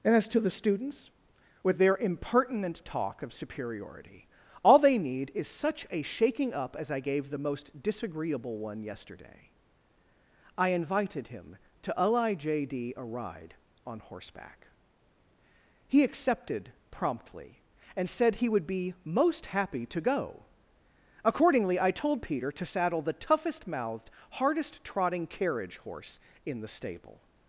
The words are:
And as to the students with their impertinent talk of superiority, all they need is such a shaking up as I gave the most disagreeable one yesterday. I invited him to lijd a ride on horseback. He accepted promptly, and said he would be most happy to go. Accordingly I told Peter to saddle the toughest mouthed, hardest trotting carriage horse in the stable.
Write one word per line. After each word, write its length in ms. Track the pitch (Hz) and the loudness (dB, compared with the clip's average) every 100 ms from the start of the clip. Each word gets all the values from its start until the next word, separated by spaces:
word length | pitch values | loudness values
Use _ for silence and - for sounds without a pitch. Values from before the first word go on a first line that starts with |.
And 120 | 214 | 6
as 120 | 226 214 | 4 4
to 100 | 233 | 2
the 100 | 214 | 2
students 640 | - 220 196 269 - - _ _ _ _ _ | 0 0 0 -2 -10 -18 _ _ _ _ _
with 160 | 185 160 | 0 6
their 180 | 190 190 | 6 6
impertinent 840 | 202 170 - 240 269 233 185 165 | 0 -2 2 2 2 -2 -4 -6
talk 380 | - 135 101 - | -6 -4 -4 -4
of 100 | 127 | -12
superiority, 960 | - 135 - 120 110 90 71 - - _ _ - - | -10 -10 -8 -6 -6 -10 -14 -20 -20 _ _ -20 4
all 160 | 190 285 | 8 10
they 200 | 277 247 | 10 6
need 320 | 147 131 139 | 0 -2 -2
is 120 | 208 156 | -4 -6
such 400 | - 294 - - | -2 -2 -2 -6
a 120 | 175 | -6
shaking 500 | 143 - 233 262 262 | -4 2 2 2 -2
up 220 | 139 131 - | -2 -4 -6
as 140 | 151 | -4
I 100 | 139 | -2
gave 300 | 135 143 135 | 0 -2 -2
the 80 | 143 | -4
most 440 | 147 143 - 147 | -4 -4 -8 -6
disagreeable 760 | 208 208 214 156 165 135 123 110 | -6 -4 -6 -4 -2 -4 -4 -6
one 240 | 107 107 | -6 -6
yesterday. 680 | 107 98 - 95 64 - - _ _ _ _ _ _ _ _ _ - - | -8 -10 -14 -18 -18 -20 -20 _ _ _ _ _ _ _ _ _ -16 -2
I 120 | 185 | 2
invited 600 | 180 151 196 196 156 117 | 2 0 -2 -2 -6 -10
him 280 | 117 82 95 _ _ | -14 -14 -20 _ _
to 120 | - - | -6 0
lijd 960 | 196 233 226 185 151 151 135 131 120 - | 2 2 0 -2 -2 -2 -2 -4 -6 -8
a 80 | |
ride 500 | 120 120 101 87 85 - _ _ - | -8 -8 -8 -12 -18 -20 _ _ -12
on 120 | 110 | -12
horseback. 680 | - 92 - - - - - _ _ _ _ _ _ _ _ _ _ _ _ | -12 -16 -14 -16 -18 -20 -20 _ _ _ _ _ _ _ _ _ _ _ _
He 160 | 277 | 4
accepted 680 | 277 - - 226 - 117 92 - _ | 4 0 -2 -2 -4 -6 -6 -20 _
promptly, 720 | - 165 117 - 87 69 - _ _ - - | -4 -2 -4 -10 -18 -18 -20 _ _ -12 -6
and 120 | 185 | -6
said 280 | - 233 226 | 2 2 4
he 120 | 240 | 2
would 180 | 214 160 | 2 0
be 280 | 190 180 180 | -4 -4 -8
most 420 | 156 185 339 - - | -4 2 2 0 -4
happy 380 | 196 196 135 | -2 -2 -4
to 160 | 120 170 | -4 -2
go. 460 | 165 269 98 - - _ _ _ _ _ _ - | 0 0 -4 -10 -20 _ _ _ _ _ _ 0
Accordingly 560 | 220 - 339 269 190 180 | 0 6 6 6 4 4
I 120 | 233 | 2
told 320 | 220 294 277 | 2 0 -2
Peter 280 | - 139 127 | -2 -4 -4
to 120 | - | -6
saddle 380 | 180 190 175 165 | -6 0 0 0
the 100 | 151 | -2
toughest 540 | - - 311 330 - - | -6 2 2 2 -6 -6
mouthed, 440 | 147 113 113 - - - | -4 -4 -6 -12 -20 -18
hardest 500 | - 269 311 - - | 0 2 2 -4 -10
trotting 440 | - 202 180 175 160 | -6 0 0 0 -4
carriage 500 | - 185 123 92 - | -2 0 0 -4 -10
horse 400 | 107 80 - - - - | -12 -12 -12 -16 -20 -12
in 160 | - 123 | -8 -8
the 80 | 107 | -8
stable. 560 | - 113 85 - 53 _ _ | -8 -8 -10 -14 -20 _ _